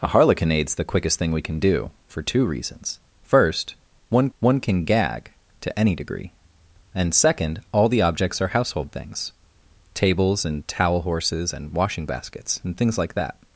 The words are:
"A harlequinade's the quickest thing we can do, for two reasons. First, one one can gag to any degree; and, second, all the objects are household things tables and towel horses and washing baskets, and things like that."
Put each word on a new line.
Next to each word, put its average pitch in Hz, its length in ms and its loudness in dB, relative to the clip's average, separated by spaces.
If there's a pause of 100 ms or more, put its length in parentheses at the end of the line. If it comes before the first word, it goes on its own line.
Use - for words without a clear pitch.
"A - 40 -4
harlequinade's 87 680 4
the - 80 -4
quickest - 360 -2
thing 82 120 0
we 80 120 -2
can 80 160 -6
do, 78 320 2 (160)
for - 160 -8
two 127 220 0
reasons. - 540 -6 (260)
First, 98 500 2 (340)
one 127 200 4 (100)
one 127 200 4
can 90 260 0
gag 76 460 0 (280)
to - 180 -6
any 107 160 4
degree; - 380 -8 (640)
and, 87 180 0
second, 90 480 0 (120)
all 110 160 4
the 113 120 2
objects 87 400 0
are 95 60 0
household 87 440 -2
things - 420 -12 (600)
tables 95 520 2
and 76 240 -6
towel 87 320 0
horses 85 500 -4
and 73 220 -10
washing 85 320 0
baskets, - 580 -8
and 90 140 -4
things 113 200 0
like 85 160 -2
that." - 220 -4 (200)